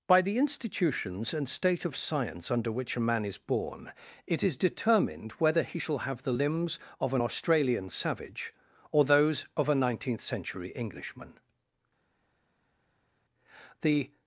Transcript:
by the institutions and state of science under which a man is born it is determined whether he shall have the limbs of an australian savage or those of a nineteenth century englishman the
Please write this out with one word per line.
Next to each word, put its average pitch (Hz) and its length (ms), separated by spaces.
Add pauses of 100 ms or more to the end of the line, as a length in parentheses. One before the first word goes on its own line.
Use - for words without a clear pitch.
by 185 140
the 202 160
institutions 160 960
and 151 140
state - 380
of 151 100
science 95 560
under 117 200
which 123 260
a 117 80
man 113 180
is 101 140
born 82 560 (340)
it 175 160
is 104 140
determined 113 760
whether 160 300
he - 160
shall 147 220
have 131 240
the 127 100
limbs 156 480 (220)
of 127 100
an 127 100
australian 123 720
savage - 640 (380)
or 147 140
those 147 420 (100)
of 135 100
a 147 80
nineteenth 123 460
century 92 520
englishman - 640 (2500)
the 151 280 (160)